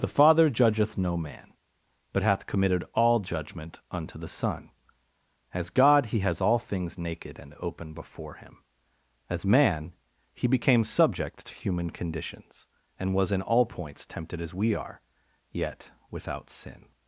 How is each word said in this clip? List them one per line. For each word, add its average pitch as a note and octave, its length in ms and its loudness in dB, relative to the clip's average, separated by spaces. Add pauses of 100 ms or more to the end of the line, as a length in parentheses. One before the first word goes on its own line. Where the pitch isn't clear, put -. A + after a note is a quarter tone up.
"The - 180 0
Father D#3+ 300 6
judgeth A2 480 2
no F2+ 180 0
man, D#2 380 -6 (580)
but F#2 120 0
hath G2+ 240 2
committed F#2 360 2 (120)
all A#2 240 4
judgment E2 580 -6 (140)
unto E2+ 260 -6
the E2 100 -8
Son." E2 440 -4 (840)
As F2+ 160 -2
God, C#3+ 380 6
He G#2+ 140 0
has F#2 200 0
all G#2+ 160 4
things F#2 400 -4
naked E2 400 -6
and D2 220 -12
open D#2+ 340 -6
before D#2 420 -10
Him. - 280 -20 (640)
As F2+ 160 -2
man, G2 480 2 (400)
He - 140 -2
became B2 360 4
subject G#2 600 0
to - 80 -14
human F2 380 -2
conditions, - 760 -8 (320)
and F#2+ 160 -2
was F#2+ 200 2
in F#2 80 0
all A#2 240 2
points D#2 420 -8
tempted E2 340 -8
as E2 140 -6
we G#2+ 180 0
are, - 280 -6 (500)
yet D#2 400 -4 (200)
without D#2 380 -8
sin. - 400 -12 (180)